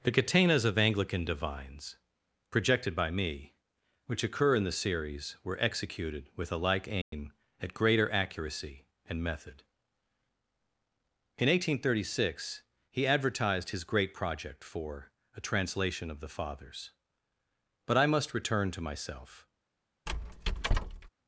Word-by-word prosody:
The 125 +1 +4
Catenas 170 -8 +6
of 110 -1 +3
Anglican 100 -5 +3
divines, 70 -3 -6 0.5
projected - - +3
by 80 - +1
me, 75 -7 -3 0.5
which - - -2
occur 140 -2 +4
in 105 - +3
the 90 - -2
Series 75 -5 -3
were - - -5
executed 75 -4 -2
with 85 -1 -5
a - - 0
like 95 +2 +1
aim 75 -7 -6 0.3
at - - -7
greater 110 -1 +5
accuracy 80 -7 -3 0.2
and 85 0 -4
method. 85 -2 -6 1.7
In 125 - +4
eighteen 160 -6 +3
thirty 120 -8 +1
six - - -7 0.3
he 130 - 0
advertised 120 -9 +2
his 95 -5 -5
great 95 +1 +1
project 80 -7 -6
for 75 -3 -9 0.2
a - - -13
Translation 95 -3 -1
of 75 -2 -11
the - - -10
Fathers: - - -9 0.9
but 120 - +3
I 135 +2 +8
must 150 -2 +2
return 110 -4 0
to 85 - -8
myself. 75 -3 -9
95 Hz, 125 wpm, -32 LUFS, 80-110 Hz, 1.7 s, I